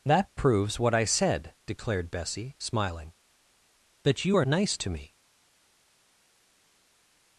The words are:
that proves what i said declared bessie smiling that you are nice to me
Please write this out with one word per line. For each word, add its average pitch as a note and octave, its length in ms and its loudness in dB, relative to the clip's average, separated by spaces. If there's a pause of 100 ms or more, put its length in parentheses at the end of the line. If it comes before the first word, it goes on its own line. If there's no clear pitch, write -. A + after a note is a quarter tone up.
that E3 320 2
proves G#2+ 440 2
what A#2 160 2
i A2+ 100 2
said G2 480 0 (140)
declared F#2+ 420 -4
bessie G2 480 -8
smiling E2+ 560 -4 (880)
that - 240 0
you G3 120 2
are D#3+ 80 4
nice E3+ 320 0
to - 120 -4
me D2 220 -8 (2250)